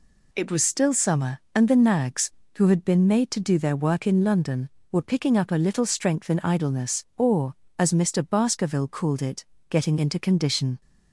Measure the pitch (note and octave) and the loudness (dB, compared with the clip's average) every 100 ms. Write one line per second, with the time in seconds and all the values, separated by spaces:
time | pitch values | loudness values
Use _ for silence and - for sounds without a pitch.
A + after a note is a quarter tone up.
0 | _ _ _ - F3+ E3 - - C#4 C4+ | _ _ _ -8 -4 -2 -2 0 0 2
1 | - D3+ C3 C3 _ A3 A3+ B3+ A#3 F3+ | 0 0 -2 -8 _ 0 4 6 4 2
2 | B2+ - - - - - F#3+ F#3 F3+ F3+ | 0 -4 -8 -10 -20 0 4 4 2 4
3 | F#3 A3 B3+ A3 G3 F3 D3+ C#3+ D3+ F3 | 4 2 0 -4 0 0 0 -2 0 -2
4 | G#3 F#3+ G3 G3+ D3 B2+ C3 - _ F3+ | 0 0 2 0 0 -4 -6 -14 _ -4
5 | - B3+ C#4+ A3+ F3+ D#3+ E3+ G3 A#3 - | -2 -2 0 0 2 0 0 -2 -4 -2
6 | F#3 D#3+ - E3+ F3 F3 D3 C3+ B2 - | -2 -2 -2 -2 0 -2 -2 -4 -4 -8
7 | - - B3 F#3+ C3 - - - F3+ E3+ | -10 -2 0 0 -2 -8 -14 -2 0 2
8 | F3 - D3+ G3+ A#3 - E3+ D3 C#3 - | 0 -2 -2 0 0 -2 -2 -2 -4 -4
9 | D#3+ C3+ C3+ C3+ - - _ E3 D#3+ D3+ | -4 -2 -6 -8 -18 -20 _ -2 0 0
10 | D3 F3+ - F#3 D3+ - C3 B2+ _ _ | -2 -2 0 0 0 -2 -4 -4 _ _
11 | _ | _